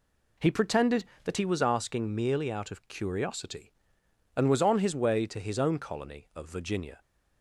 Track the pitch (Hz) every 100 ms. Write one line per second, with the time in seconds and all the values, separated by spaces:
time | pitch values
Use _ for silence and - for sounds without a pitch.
0 | _ _ _ _ 165 - 208 220 240 240
1 | - - - 196 190 180 127 120 - 123
2 | 110 107 120 143 147 107 101 101 _ -
3 | 98 92 131 - - - - _ _ _
4 | _ _ _ - 135 135 185 220 196 147
5 | 117 110 113 107 98 104 143 160 - 73
6 | 71 71 _ 82 76 90 87 101 76 69
7 | _ _ _ _